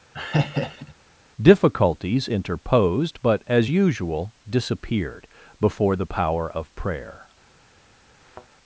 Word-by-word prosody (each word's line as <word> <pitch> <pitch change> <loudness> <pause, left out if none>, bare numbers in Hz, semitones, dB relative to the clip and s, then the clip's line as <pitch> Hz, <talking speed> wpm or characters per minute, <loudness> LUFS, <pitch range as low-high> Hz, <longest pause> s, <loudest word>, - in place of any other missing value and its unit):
Difficulties 130 +2 +5
interposed, 105 - 0
but 110 -5 +2
as 120 +1 +3
usual 110 - 0 0.2
disappeared 115 -5 -4 0.3
before 105 -2 +2
the 95 0 -4
power 85 -3 -3
of 80 -3 -9
prayer. - - -9
105 Hz, 75 wpm, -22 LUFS, 85-120 Hz, 0.3 s, Difficulties